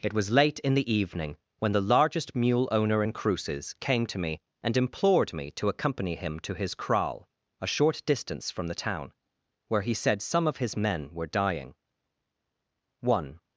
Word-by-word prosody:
It 105 0 -2
was 105 -1 0
late 145 +4 +6
in 135 -1 +2
the 135 -4 +2
evening 85 -8 -2 0.2
when 110 -2 +1
the 100 -1 +2
largest 155 +5 +4
mule 125 +1 +3
owner 110 -1 +3
in 105 +1 +1
Cruces 70 -8 -3
came 120 -4 +2
to 100 - -6
me 80 -3 -3 0.2
and 115 +2 0
implored 175 +9 +3
me 70 +1 -7
to 105 - -3
accompany 100 - -1
him 80 -1 -6
to - - -5
his - - -3
kraal, - - -1 0.3
a - - -5
short 150 +1 +2
distance 145 -7 -1
from 85 -2 -4
the 85 - -4
town, - - -4 0.6
where 105 -2 +1
he 115 +2 -1
said 105 -1 +1
some 170 +8 +1
of 155 - 0
his 120 -5 -3
men 95 -9 -1
were 85 0 -5
dying. 85 -6 -1 1.3
One 70 +5 0
110 Hz, 180 wpm, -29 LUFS, 90-130 Hz, 1.3 s, late